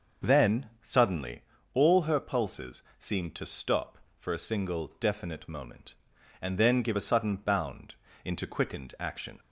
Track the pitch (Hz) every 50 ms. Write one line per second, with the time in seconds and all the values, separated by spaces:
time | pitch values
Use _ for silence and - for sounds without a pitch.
0 | _ _ _ _ - 98 131 147 123 101 107 127 - - - _ _ - - 131
1 | 120 101 92 76 67 60 60 - _ _ _ _ _ _ _ 127 143 165 180 185
2 | 156 156 156 139 - - - 123 110 95 - - 65 64 62 - _ - _ _
3 | - - 107 95 87 82 - - 82 - - - - - 117 80 67 - _ -
4 | - _ _ _ - 90 85 82 - - 113 104 95 87 87 82 80 71 _ _
5 | - 107 101 - - 87 80 76 - - 80 71 65 58 52 - - - - _
6 | _ _ _ _ _ - - _ 92 92 92 90 110 120 127 127 117 117 101 101
7 | - - 120 113 110 107 98 95 - 101 101 95 80 69 64 - - - - _
8 | _ _ - - _ 92 87 - 92 - - - 131 - - 76 67 64 - -
9 | 87 82 - - - - 52 50 _ _